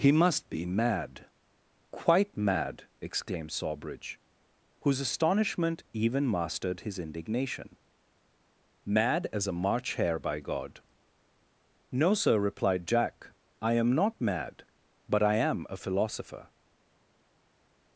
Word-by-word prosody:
"He 140 - +8
must 170 +3 +4
be 80 +2 -4
mad 95 - -1 0.6
quite 190 +5 +3
mad," 100 -4 -1 0.2
exclaimed 80 -3 -4
Sawbridge, 75 -2 -5 0.6
whose 140 -2 +2
astonishment 165 - +1
even 115 +6 +1
mastered 90 -2 -1
his 100 -3 -7
indignation. 90 +10 -4 1.1
"Mad 115 - +2
as 105 -2 -1
a 100 - -1
March 100 +8 0
hare 85 -2 +2
by 75 -1 -3
God." 75 - -6 1.1
"No, 160 +11 +4
sir," 155 - +4
replied 95 -3 0
Jack, 120 0 0 0.3
"I 115 +1 +2
am 115 +1 +4
not 200 - +1
mad, 95 -7 -2 0.5
but 105 - +3
I 105 0 +5
am 110 - +1
a - - -6
philosopher." 95 +3 -3
110 Hz, 115 wpm, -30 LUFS, 90-140 Hz, 1.1 s, He